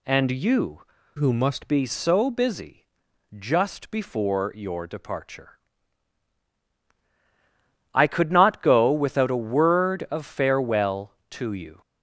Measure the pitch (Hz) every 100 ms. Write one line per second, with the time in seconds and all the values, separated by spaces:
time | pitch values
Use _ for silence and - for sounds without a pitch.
0 | - 135 131 131 190 262 98 78 - _
1 | _ - 143 120 131 - - 147 131 -
2 | - 185 262 240 247 147 76 - _ _
3 | _ _ _ 107 101 165 196 - - 220
4 | 196 113 101 98 98 104 98 87 85 104
5 | - 90 - - 71 _ _ _ _ _
6 | _ _ _ _ _ _ _ _ _ _
7 | _ _ _ _ _ _ _ _ _ 127
8 | 151 - 160 175 208 - 160 123 120 151
9 | 139 139 131 123 110 131 165 175 185 185
10 | - 160 147 - 135 135 123 107 101 98
11 | 101 _ _ - 120 98 80 78 _ _